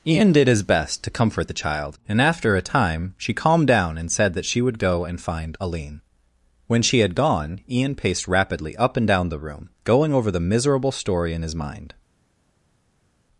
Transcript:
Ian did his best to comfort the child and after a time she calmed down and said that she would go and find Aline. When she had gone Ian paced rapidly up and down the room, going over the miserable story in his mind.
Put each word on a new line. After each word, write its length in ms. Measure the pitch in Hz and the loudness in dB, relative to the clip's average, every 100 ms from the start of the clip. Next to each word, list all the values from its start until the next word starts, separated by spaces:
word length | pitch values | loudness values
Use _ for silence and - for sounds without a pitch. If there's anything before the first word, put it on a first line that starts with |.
Ian 260 | 156 165 208 | 2 4 6
did 160 | 147 127 | 6 6
his 160 | 110 | 2
best 400 | 95 87 85 - | 2 0 0 -6
to 80 | - | -8
comfort 380 | - 113 - 80 | 0 0 0 -4
the 120 | 80 | -4
child 400 | 78 76 71 - - | -4 -4 -6 -12 -4
and 140 | 107 | 0
after 340 | 147 165 117 95 | 0 2 2 0
a 60 | |
time 520 | - 143 95 80 92 - | 0 0 0 0 -6 -8
she 160 | - | -6
calmed 340 | - 160 165 139 | -2 2 2 4
down 300 | 117 87 80 | 4 2 -4
and 120 | 82 | -6
said 240 | - 104 | 0 0
that 120 | 87 - | 0 -4
she 160 | 120 | -2
would 180 | 123 113 | -2 0
go 240 | 95 87 | 0 0
and 160 | 85 87 | -2 -6
find 380 | - 82 80 80 | -6 -6 -6 -6
Aline. 400 | 92 82 73 73 _ _ _ _ _ _ - | -6 -6 -8 -14 _ _ _ _ _ _ -2
When 140 | 117 | 0
she 180 | 113 127 | 2 2
had 140 | 101 | 2
gone 460 | 85 151 95 76 98 - | 2 0 0 -4 -10 -6
Ian 260 | 123 135 135 | -4 -2 -2
paced 300 | 101 90 - | -2 -2 0
rapidly 520 | 92 95 82 78 - | 0 0 -4 -8 -2
up 180 | 123 - | 0 2
and 100 | 110 | 2
down 220 | 95 87 | 2 0
the 120 | 78 | -4
room, 280 | 76 76 82 _ | -10 -14 -18 _
going 300 | - 123 156 | 2 2 4
over 180 | 139 110 | 2 0
the 80 | 87 | 0
miserable 520 | 87 113 139 135 135 | 0 2 2 0 0
story 420 | - - 90 85 | -4 -2 -2 -2
in 80 | 82 | -4
his 120 | 80 | -6
mind. 420 | 80 73 - 76 - _ _ _ _ _ _ _ _ _ _ _ _ _ | -6 -8 -10 -18 -20 _ _ _ _ _ _ _ _ _ _ _ _ _